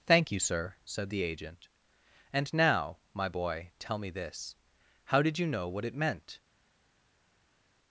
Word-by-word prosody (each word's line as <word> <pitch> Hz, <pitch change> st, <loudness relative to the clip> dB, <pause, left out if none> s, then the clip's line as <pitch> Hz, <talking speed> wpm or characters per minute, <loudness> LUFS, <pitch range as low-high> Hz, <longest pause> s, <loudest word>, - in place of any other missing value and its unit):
"Thank 165 Hz, -3 st, +8 dB
you, 100 Hz, -, 0 dB
sir," 90 Hz, 0 st, +1 dB
said 100 Hz, -1 st, -5 dB
the 100 Hz, -2 st, -1 dB
agent. 80 Hz, 0 st, -6 dB, 0.6 s
"And 140 Hz, +2 st, 0 dB
now, 160 Hz, -, +5 dB
my 95 Hz, 0 st, -1 dB
boy, 90 Hz, -1 st, -4 dB
tell 110 Hz, -2 st, -4 dB
me 100 Hz, -3 st, -6 dB
this. -, -, -7 dB, 0.5 s
How 135 Hz, +1 st, +5 dB
did 160 Hz, +2 st, +2 dB
you 175 Hz, -, +2 dB
know 110 Hz, -, -1 dB
what 100 Hz, +4 st, -5 dB
it 120 Hz, -1 st, -3 dB
meant?" 155 Hz, +3 st, -2 dB
100 Hz, 150 wpm, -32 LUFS, 90-145 Hz, 0.6 s, Thank